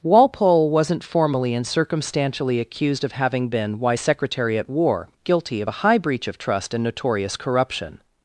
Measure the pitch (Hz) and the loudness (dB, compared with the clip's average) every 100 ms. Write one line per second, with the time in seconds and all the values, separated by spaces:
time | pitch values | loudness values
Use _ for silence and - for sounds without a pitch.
0 | 165 214 269 - 190 170 156 156 156 170 | 6 6 6 4 4 6 4 2 2 -2
1 | - 170 151 135 123 120 120 160 156 160 | -2 0 2 0 0 -2 -2 -2 0 -2
2 | - 151 139 - 131 120 117 - 147 139 | -2 -2 -2 -2 -2 -2 -4 -2 -2 0
3 | 135 131 131 127 123 113 104 107 123 120 | -4 -2 -2 0 -2 -2 -4 -2 0 0
4 | - 147 135 - 117 110 - 139 165 92 | 0 0 -2 -2 -2 -2 -2 0 0 0
5 | - _ - 175 - 110 104 - 208 233 | -6 _ 0 0 0 -4 -4 0 2 2
6 | 165 127 - - - 98 - 117 117 - | 0 -4 -6 -6 -4 -4 -2 -4 -4 -2
7 | 131 104 98 - 135 127 131 - 80 - | -2 -2 -2 -6 -2 0 -2 -4 -10 -14
8 | _ _ | _ _